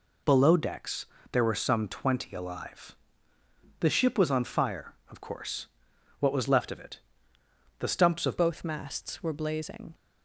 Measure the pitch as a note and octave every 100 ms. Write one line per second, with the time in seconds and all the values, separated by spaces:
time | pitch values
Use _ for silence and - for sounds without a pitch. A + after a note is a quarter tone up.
0 | _ _ - C3+ C#3 F3 G#2+ E2+ - -
1 | - - - B2+ A2+ G#2+ - A2+ G#2+ -
2 | C#3 B2+ - F#2 F2+ F2 E2 - - -
3 | _ _ _ _ _ _ - _ D#3+ -
4 | B3+ - D3+ C3 B2 - B2+ F2 - _
5 | _ G2 - - - - - _ _ _
6 | _ _ C#3 C3 A#2+ C3+ - D#2+ - -
7 | _ _ _ _ _ _ _ _ B2 -
8 | F3 E3+ C3+ - E3+ D#3+ E3 D3+ C#3+ -
9 | - - E3 D3+ D#3 D#3 D#3 - F3 -
10 | _ _